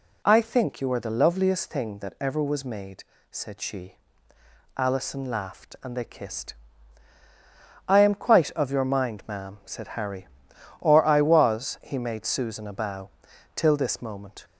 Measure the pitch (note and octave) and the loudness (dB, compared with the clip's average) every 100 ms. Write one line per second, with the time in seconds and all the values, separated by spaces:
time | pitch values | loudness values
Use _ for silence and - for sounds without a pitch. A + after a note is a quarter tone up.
0 | _ _ - A3 A3 B3+ E3+ - C3+ B2 | _ _ 2 2 4 0 0 -2 -2 -2
1 | A2 A2+ D#3 F3+ F#3 F#3 - D3 A2+ G2+ | -2 2 2 4 0 0 -4 -6 -6 -8
2 | G2 - C#3 D3 C#3+ D3 C3 G#2+ F#2+ F#2+ | -10 -6 -4 -2 -2 -4 -4 -8 -10 -14
3 | - _ _ - - G2+ - G2 F#2 _ | -20 _ _ -12 -12 -10 -10 -10 -12 _
4 | _ _ _ _ _ _ _ - C3 C3 | _ _ _ _ _ _ _ -2 0 0
5 | - C#3 C3+ A2+ F#2+ - - - B2+ B2 | -4 -8 -4 -4 -6 -12 -20 -14 -8 -8
6 | A#2 - F#2+ - - - - _ - - | -8 -12 -12 -12 -14 -20 -20 _ -20 -20
7 | _ _ - _ _ - - - - G3+ | _ _ -20 _ _ -20 -20 -16 2 6
8 | G#3 G3+ - G#3+ D#3 - C3 C3+ C3 C3+ | 6 2 6 6 6 -2 0 0 2 0
9 | B2+ G#2+ - G2+ F#2+ G2+ - - A2+ - | 0 -4 -8 -8 -8 -14 -14 -12 -8 -6
10 | G#2 G2 - - _ - - - E3 D3+ | -6 -8 -12 -20 _ -20 -20 -4 6 6
11 | D3+ D3 D3+ D#3+ B2+ A2 B2+ - - C3+ | 6 4 6 6 6 2 -6 -12 -8 -6
12 | A#2+ A2 - - A#2 G#2+ G#2+ G2+ G#2+ G2 | -4 -6 -6 -4 -4 -6 -10 -6 -6 -6
13 | F#2+ _ _ - _ - D#3 D3 B2+ - | -12 _ _ -20 _ 0 2 2 0 -4
14 | A#2 G2+ G2 - - | -8 -10 -12 -18 -20